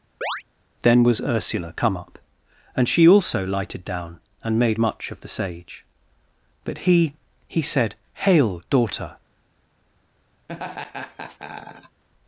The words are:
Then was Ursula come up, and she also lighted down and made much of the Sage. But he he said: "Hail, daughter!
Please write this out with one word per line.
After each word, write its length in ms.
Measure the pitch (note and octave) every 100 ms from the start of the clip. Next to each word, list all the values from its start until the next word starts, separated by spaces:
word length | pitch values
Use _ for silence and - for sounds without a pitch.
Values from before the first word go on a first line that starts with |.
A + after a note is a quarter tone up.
| _ _ D5+ - _ _ _ _
Then 220 | A#2 A#2+
was 180 | A#2+ A2+
Ursula 520 | D3+ A#2 - G#2 E2+ -
come 220 | A#2 F#2
up, 200 | - - _ _ _ _ _ -
and 120 | B2
she 200 | - E3
also 380 | G3+ - A2 F#2+
lighted 380 | G2 F#2+ F#2
down 360 | F#2+ F2+ E2+ E2+ _ _
and 160 | A2+ A2+
made 200 | A#2 A2
much 320 | A2+ - -
of 100 | A2
the 60 | -
Sage. 560 | - F#2+ E2+ F2 - _ _ _ _ _ _ _ _
But 160 | - C3+
he 340 | - F3 E3 - _ _ _
he 140 | E3+
said: 340 | C#3+ C3+ A2+ - _
"Hail, 480 | - G3 F3 A#2 F2 _
daughter! 460 | C3+ A2+ - D#2+ - _ _ _ _ _ _ _ _ _ _ _ _ - E3 F3+ - C#3+ C3 C3 - - - D2 - - - - _ _ _